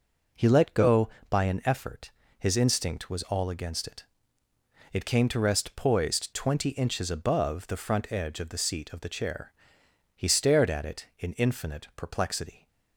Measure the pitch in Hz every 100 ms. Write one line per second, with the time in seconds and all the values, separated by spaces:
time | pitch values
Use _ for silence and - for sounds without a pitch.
0 | _ _ _ - 117 135 165 - 123 113
1 | 110 - - 101 95 92 131 131 - -
2 | - _ _ _ 98 101 123 - 90 76
3 | - 90 - 98 92 85 87 80 - -
4 | - _ _ _ _ _ _ _ - 98
5 | - 120 120 120 104 101 - - 139 107
6 | 78 - - - 135 143 143 135 123 -
7 | 87 82 113 156 73 80 - 98 - 107
8 | - 104 80 80 82 80 - 85 76 85
9 | 90 - 95 - - _ _ _ _ _
10 | _ _ 95 - 135 151 107 76 76 -
11 | - _ 87 90 123 123 80 76 - -
12 | - - 87 - - - _ _ _